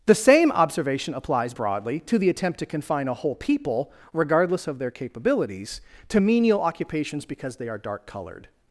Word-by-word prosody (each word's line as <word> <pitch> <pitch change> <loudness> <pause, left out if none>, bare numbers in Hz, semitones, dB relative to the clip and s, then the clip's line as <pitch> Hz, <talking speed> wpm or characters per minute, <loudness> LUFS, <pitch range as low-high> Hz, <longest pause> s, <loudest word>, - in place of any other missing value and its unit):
The 215 - +9
same 280 +8 +7
observation 160 - 0
applies 120 -2 -2
broadly 110 +4 -4
to 230 +9 +1
the 190 -2 +3
attempt 175 -1 -2
to 160 - -5
confine 150 -3 -3
a 125 - -2
whole 150 - -3
people, 285 0 -2 0.2
regardless 165 +2 +2
of 140 -4 -6
their 125 -2 -4
capabilities, 120 - -3 0.3
to 210 - +3
menial 220 0 +4
occupations 155 -3 -3
because 135 -3 -10
they 120 -2 -8
are 110 -2 -7
dark 105 -1 -9
coloured. - - -14
155 Hz, 170 wpm, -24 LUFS, 130-190 Hz, 0.3 s, The